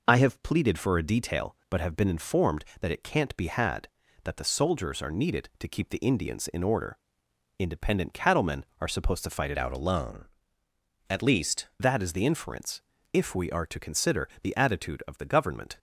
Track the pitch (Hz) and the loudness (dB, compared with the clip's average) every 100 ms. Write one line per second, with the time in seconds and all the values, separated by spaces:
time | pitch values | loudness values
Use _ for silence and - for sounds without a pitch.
0 | - 120 135 - - 160 127 80 98 87 | 8 8 6 2 0 4 4 2 2 2
1 | 78 113 - 73 50 _ _ 92 85 80 | 2 0 0 -4 -4 _ _ -2 -2 2
2 | 98 82 - 170 143 76 - - 85 76 | 2 2 0 2 2 0 -6 -6 -4 -4
3 | - 151 147 - 87 - 110 64 - _ | -2 -2 -2 -2 -4 0 -2 -2 -10 _
4 | _ - - - - - 156 165 82 67 | _ -10 -10 -6 -4 0 0 0 -2 -4
5 | 73 82 165 78 - _ - - - 95 | -4 -2 -2 -2 -8 _ -8 -6 -4 -2
6 | 113 123 73 55 - 85 92 107 - - | 0 0 -2 -6 -6 -2 0 0 -2 -12
7 | _ _ _ _ _ - 87 82 - 101 | _ _ _ _ _ -6 -4 -2 0 0
8 | 85 - 175 180 87 69 - _ 87 - | -2 0 2 4 2 -2 -8 _ -6 -2
9 | - - - - 73 71 62 65 85 165 | 0 0 -4 -4 -4 -2 -4 -2 0 0
10 | 62 - - _ _ _ _ _ _ _ | -2 -10 -18 _ _ _ _ _ _ _
11 | _ 95 123 107 73 - - _ 127 131 | _ 0 4 4 2 -4 -6 _ 2 2
12 | 90 85 120 160 - 60 - - _ _ | -2 0 2 0 -4 -10 -10 -12 _ _
13 | _ 185 - 92 87 85 82 - - 76 | _ 0 0 -2 -2 -2 -4 -8 -6 -2
14 | - 113 65 - 98 - 131 92 - 69 | 0 0 -2 -6 -4 2 2 0 -4 -10
15 | - - 71 151 98 58 50 - | -10 -12 0 2 2 -8 -12 -14